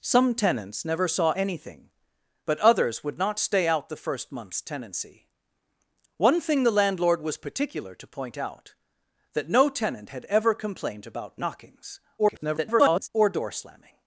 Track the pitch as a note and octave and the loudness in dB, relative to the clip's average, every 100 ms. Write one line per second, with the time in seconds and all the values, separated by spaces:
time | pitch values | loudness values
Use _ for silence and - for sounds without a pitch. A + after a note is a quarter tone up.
0 | - B3+ B3+ A#3 G3+ B2+ G2 - D#3+ D#3+ | 4 4 4 2 0 0 -4 -8 -4 -2
1 | F3+ - D#3+ F#3 G3 F#3 - D2 - _ | 0 2 0 2 -4 -6 -12 -18 -20 _
2 | _ _ _ _ - D3+ G#3+ G#3 B2+ A2+ | _ _ _ _ -4 4 4 6 0 -2
3 | D3 C3+ G3 G#3 - G3 E3 D#3+ - D3+ | -8 -4 -4 -4 0 0 2 0 -2 -8
4 | - C3 - C3 G2+ - - C#3+ A2+ - | -6 -6 -8 -12 -10 -12 -8 -10 -8 -10
5 | D#2+ D2+ _ _ _ _ _ _ _ _ | -12 -16 _ _ _ _ _ _ _ _
6 | _ _ G#3 E4+ - C#4+ B3 G#3 G3+ F3+ | _ _ 4 4 0 2 4 4 2 2
7 | F3 E3+ D#3 - D3 - C#4+ D#3 F#2+ F#2 | 2 2 -2 -6 -8 -4 -4 -4 -10 -14
8 | - - B2+ C#3+ B2 - - _ _ _ | -14 -8 -8 -6 -8 -8 -20 _ _ _
9 | _ _ _ D#3 D3 G#3+ C#4+ - G#3+ A2+ | _ _ _ -6 2 4 4 2 -4 -4
10 | G#2+ C3 - G#3+ A3 G#3+ G#3+ F#3 C3+ G#2 | -10 -12 0 2 2 0 -4 -4 -6 -6
11 | A2+ A#2 G#2 - E3+ - B2+ _ - - | -8 -8 -8 -6 -6 -6 -20 _ -18 -18
12 | _ - G#3 G3+ D3+ D#3 D#3 A3+ F#3 F3 | _ 0 0 2 -4 -2 0 4 4 4
13 | - A3 G#3 E3 G#2+ - - D#2 - _ | -2 2 2 2 -4 -8 -14 -20 -20 _